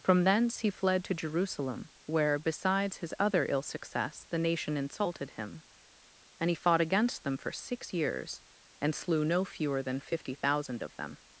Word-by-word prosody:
From 180 -1 +6
thence 225 +6 +4
he 215 -2 +2
fled 185 -1 +2
to 190 - -1
Jerusalem, 160 -5 -2 0.2
where, 150 -2 +3
besides 190 +5 +1
his 170 - -7
other 200 -2 +4
ill 135 - +1
success, - - -4
the 165 - -1
nation 165 -2 +1
insulted 140 +1 -3
him, 105 -7 -9 0.8
and 170 - +2
he 170 - +3
fought 170 -1 +4
against 195 +9 +2
them 135 -2 -1
for - - -5
six 245 -5 -6
years, 165 -4 -2 0.4
and 150 +1 +2
slew 160 -3 +1
no 175 +4 +3
fewer 140 -7 -2
than 130 0 -2
fifty 150 -2 -4
thousand 140 -2 0
of - - -7
them. - - -8
165 Hz, 175 wpm, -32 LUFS, 145-185 Hz, 0.8 s, From